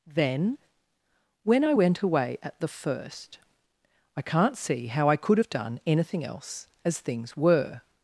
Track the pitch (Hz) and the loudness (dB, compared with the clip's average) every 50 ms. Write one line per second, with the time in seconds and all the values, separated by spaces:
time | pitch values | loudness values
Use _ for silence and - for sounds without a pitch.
0 | _ 165 143 165 151 131 127 139 175 220 269 - _ _ _ _ _ _ _ _ | _ -4 -2 0 0 0 0 0 -2 -2 -2 -6 _ _ _ _ _ _ _ _
1 | _ _ _ _ _ _ _ _ _ 208 233 262 302 302 294 240 180 175 180 - | _ _ _ _ _ _ _ _ _ 2 2 4 4 4 4 4 4 4 2 2
2 | - 185 160 143 123 123 123 - - 147 _ _ 160 156 - - - 156 127 - | 0 0 0 0 0 -2 -6 -10 -12 -14 _ _ -8 -8 -8 -6 -4 -4 -4 -4
3 | - - - - - _ - _ _ _ _ _ _ _ _ _ _ _ _ _ | -6 -14 -16 -18 -18 _ -20 _ _ _ _ _ _ _ _ _ _ _ _ _
4 | _ _ _ - - - 165 160 196 269 262 - - - 143 123 120 117 113 151 | _ _ _ -10 -6 0 2 2 2 2 0 -4 -4 -4 -4 -4 -4 -4 -2 2
5 | 147 147 151 147 - - 214 208 226 _ - 127 113 113 117 - _ - 156 160 | 4 4 2 2 4 2 2 2 2 _ -4 -6 -6 -6 -8 -6 _ 2 2 2
6 | 165 - - 175 135 - - - - - - - - _ _ _ _ 196 156 - | 2 0 -4 -6 -6 -8 -10 -12 -12 -14 -14 -16 -16 _ _ _ _ -4 -4 -4
7 | _ - 123 117 113 120 - 151 143 175 170 147 - - - 120 _ _ _ _ | _ -6 -6 -6 -8 -10 -6 0 4 4 4 4 2 -4 -10 -16 _ _ _ _